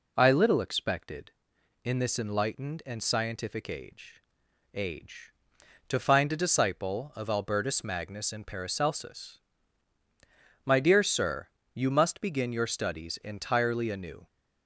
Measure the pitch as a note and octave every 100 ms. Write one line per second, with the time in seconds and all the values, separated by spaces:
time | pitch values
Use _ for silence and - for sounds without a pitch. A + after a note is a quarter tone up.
0 | _ - B2+ C#3 A3+ D3+ F#2 - - F#2
1 | - D2 - _ _ _ _ _ A#2+ B2+
2 | B2 - G#2+ G#2 G#2+ - C#3+ D#3+ - A2+
3 | - A#2 A2+ A#2 A2 A2+ - D2+ A1 -
4 | - - _ _ _ _ _ - F#2+ D#2
5 | - - - _ _ _ - - _ C3
6 | - C#3 C#3+ D#3 F3 - G#2+ F2+ F#2+ G2+
7 | C#3+ - G#2+ G#2 G2+ G#2 A#2 - A2 F2+
8 | E2+ G2+ - G#2+ G#2 G2 F2+ - D3 D#3+
9 | - - - - _ _ _ _ _ _
10 | _ _ _ _ _ _ - C3+ D3 G3+
11 | G3 - F2+ C2+ - _ _ A#2 C3 C#3
12 | E3+ - G3+ C#3 A#2+ A#2 A#2 - G2+ D#2+
13 | E2+ - G#2 G#2 - A#2+ A#2+ A#2+ A#2 G2
14 | E2+ - - _ _ _